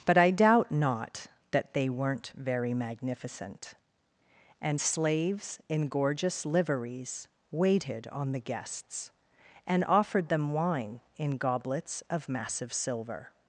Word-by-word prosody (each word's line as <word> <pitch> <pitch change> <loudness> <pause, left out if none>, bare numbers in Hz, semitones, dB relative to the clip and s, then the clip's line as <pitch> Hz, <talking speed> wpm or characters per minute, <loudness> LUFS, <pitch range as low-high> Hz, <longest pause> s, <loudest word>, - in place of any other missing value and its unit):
But 175 0 +6
I 175 +1 +10
doubt 220 +4 +7
not 130 -6 -1 0.2
that - - +1
they 135 -2 +1
weren't 135 0 -2
very 125 -2 -2
magnificent; 125 +1 -6 0.9
and 150 -1 0
slaves 160 +7 +1
in 155 -2 0
gorgeous 145 +6 0
liveries 135 -7 -1 0.2
waited 155 - +1
on 140 0 -4
the 135 - -2
guests, 120 - -7 0.5
and 180 0 +3
offered 195 -2 +3
them 150 -3 +1
wine 150 -8 -1 0.2
in 145 -3 -2
goblets 130 +5 -2
of 165 -4 -4
massive 130 -1 -4
silver." 115 -4 -4
145 Hz, 120 wpm, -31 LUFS, 125-170 Hz, 0.9 s, I